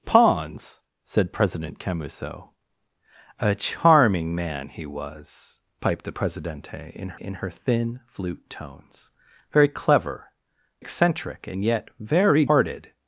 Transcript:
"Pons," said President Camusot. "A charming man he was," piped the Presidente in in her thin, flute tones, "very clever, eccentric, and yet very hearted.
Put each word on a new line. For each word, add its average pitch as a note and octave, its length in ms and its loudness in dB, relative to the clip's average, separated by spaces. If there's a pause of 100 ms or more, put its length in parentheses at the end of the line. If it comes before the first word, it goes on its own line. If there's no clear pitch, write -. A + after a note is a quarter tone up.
"Pons," E2 760 2 (220)
said - 280 0
President E2 460 -2
Camusot. D#2 720 -8 (880)
"A G#2+ 160 0
charming G2+ 800 4
man D#2 360 -4
he - 140 -10
was," D2 760 -10 (200)
piped - 260 -2
the G2 60 -6
Presidente D#2 840 -8
in - 260 -10
in G2 260 -8
her F#2 60 -6
thin, A#2 560 -2
flute - 440 -8
tones, - 600 -16 (400)
"very D3 160 6
clever, G2 640 0 (480)
eccentric, - 680 -2
and F#2 160 -4
yet A2 280 0 (100)
very D#3 460 2
hearted. F#2 460 0 (160)